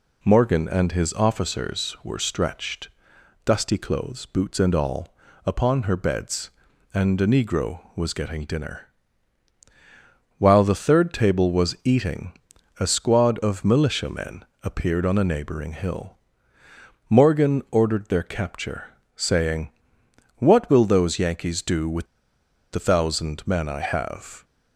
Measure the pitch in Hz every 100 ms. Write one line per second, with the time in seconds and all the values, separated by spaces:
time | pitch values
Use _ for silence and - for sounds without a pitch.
0 | _ _ - 107 117 82 80 92 90 90
1 | 80 - 107 - 90 - 62 - - -
2 | - 55 - - 85 - - - - _
3 | _ - _ _ - 107 - 101 - -
4 | - 127 - 92 98 - 92 87 69 65
5 | 82 _ _ - - - 123 135 101 92
6 | 85 58 - - - _ _ _ _ 98
7 | 95 95 98 131 110 82 60 82 - -
8 | 82 - 73 80 76 80 73 - - _
9 | _ _ _ _ _ _ _ _ _ -
10 | _ _ _ _ 98 101 101 95 - 160
11 | 175 - 107 92 90 90 87 - 127 127
12 | 92 - 90 - _ _ _ - 95 -
13 | - 117 120 110 107 98 98 127 147 -
14 | 69 - - 69 - _ - - 90 85
15 | 92 101 95 76 73 78 78 82 92 -
16 | - _ _ _ _ _ - - - _
17 | _ 110 147 151 143 139 - 113 110 107
18 | 101 90 - - 92 - - - - _
19 | _ - - 90 80 80 78 _ _ _
20 | _ _ _ _ 135 233 - 135 107 98
21 | 87 - 87 85 87 85 - 82 80 82
22 | - _ _ _ _ _ _ - - 90
23 | 80 78 80 76 - 90 76 71 - 80
24 | 50 - - - _ _ _